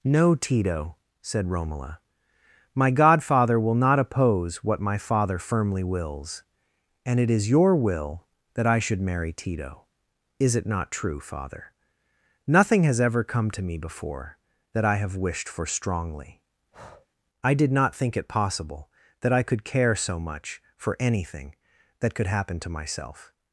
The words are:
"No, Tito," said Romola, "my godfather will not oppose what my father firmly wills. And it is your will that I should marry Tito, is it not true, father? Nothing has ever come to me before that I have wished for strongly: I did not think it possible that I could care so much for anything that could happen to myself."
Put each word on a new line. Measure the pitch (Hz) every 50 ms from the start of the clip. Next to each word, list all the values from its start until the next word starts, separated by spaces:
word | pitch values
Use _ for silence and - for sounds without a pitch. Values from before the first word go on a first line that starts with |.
| _
"No, | 135 143 156 170 175 170
Tito," | 139 - - 131 113 98 95 85 78 76 85 - _ _ _ _ _
said | - - - 110 95 87
Romola, | 90 87 82 78 76 71 67 67 78 - _ _ _ _ _ _ _ _ _ _ _ _ _ _ _
"my | 131 131 131
godfather | 127 147 151 156 165 160 - - 147 127 123 117 117 113
will | 110 113 113
not | 120 127 131 143 143
oppose | 131 - - 135 135 120 104 92 87 87 85 - -
what | 107 107 -
my | 101 104 101
father | 101 - - 117 107 104 95 92
firmly | 85 - - 117 113 107 101 98 95 92
wills. | 90 92 90 85 76 73 71 73 78 - - _ _ _ _ _ _ _ _ _ _ _ _ _
And | 127 120 123
it | 123 113
is | 117 110 101 107
your | 127 156 180 190 185
will | 156 120 104 90 78 73 73 80 87 _ _ _ _ _ _ _
that | - 113
I | 117 117
should | 113 - - 113 92
marry | 95 92 87 87 82 82 82
Tito, | - - 98 87 76 71 67 78 - _ _ _ _ _ _ _ _ _ _ _
is | _ 135 131 117
it | 120 -
not | 107 107 95 - -
true, | - - - 92 73 71
father? | - - - 71 69 67 - - - - _ _ _ _ _ _ _ _ _ _ _ _ _ _ _
Nothing | - 147 185 202 - 226 196 170
has | 147 123 113
ever | 123 120 113 120 110
come | - - 120 107 110
to | - -
me | 95 87 85
before | 80 - 80 - - - 73 71 65 67 73 - _ _ _ _ _ _ _
that | _ 113 107
I | 107 104
have | 101 104 95 92
wished | 95 95 90 80 - -
for | - - - 80
strongly: | - - - - 98 90 85 85 82 78 73 65 - - _ _ _ _ _ _ _ _ - - - - - _ _ _ _ _ _ _ _
I | - 127 143
did | 139 151 131
not | 135 139 135 107 -
think | - 135 120 -
it | 104 -
possible | - - 113 104 95 - - 82 76 71 73 73 _ _ _ _ _ _ _
that | - 123
I | 127 127 120
could | - 131 104 -
care | - - 135 123 117 110
so | - - - 90 85
much | 85 78 76 76 - - - - _ _ _
for | _ - 113 - -
anything | 127 123 117 101 85 - - 73 67 71 - _ _ _ _ _ _ _ _ _
that | - 117 -
could | - 113
happen | 92 104 101 95 - 87 82
to | - 87
myself." | 82 78 76 76 - - 71 60 - - - _ _ _ _ _